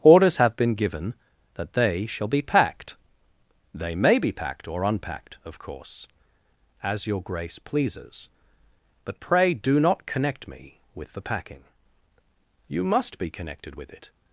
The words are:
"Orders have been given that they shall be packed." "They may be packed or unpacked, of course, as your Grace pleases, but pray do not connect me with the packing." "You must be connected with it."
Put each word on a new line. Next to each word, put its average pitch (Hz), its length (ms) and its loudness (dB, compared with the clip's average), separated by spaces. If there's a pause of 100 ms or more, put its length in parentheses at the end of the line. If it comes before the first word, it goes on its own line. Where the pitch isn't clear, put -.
"Orders 180 340 10
have 120 180 4
been 117 180 2
given 98 400 -4 (420)
that 87 180 -8
they 104 340 0
shall - 200 -6
be 143 140 0
packed." - 540 0 (760)
"They 85 200 -6
may 131 240 4
be 156 140 -2
packed - 360 -10
or 85 160 -4
unpacked, 98 640 -4
of 78 140 -14
course, - 480 -14 (720)
as 101 240 -4
your 101 160 -2
Grace 85 380 -8
pleases, 120 680 -6 (760)
but - 140 -10
pray 180 340 2
do 135 260 2
not 165 260 2
connect 135 420 -4
me 67 320 -18 (160)
with - 180 -12
the 98 80 -10
packing." 82 440 -10 (1000)
"You 180 160 -2
must 196 340 0
be 87 120 -6
connected 76 460 -12
with 71 180 -14
it." - 200 -20 (220)